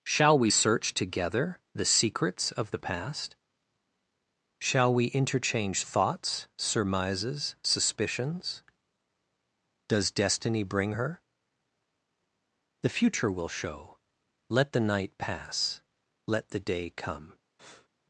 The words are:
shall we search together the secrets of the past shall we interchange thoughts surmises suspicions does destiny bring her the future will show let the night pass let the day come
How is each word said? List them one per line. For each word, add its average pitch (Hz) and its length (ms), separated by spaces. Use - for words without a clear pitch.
shall 151 340
we 117 140
search - 440
together 104 640
the 101 120
secrets - 640
of 117 200
the - 60
past 92 580
shall 123 360
we 120 120
interchange 123 800
thoughts - 640
surmises 98 1040
suspicions - 960
does 104 240
destiny 107 520
bring 98 300
her 127 300
the 131 120
future 170 360
will 87 260
show - 420
let 131 240
the 117 120
night 101 320
pass - 640
let 110 240
the 104 100
day 87 300
come 78 420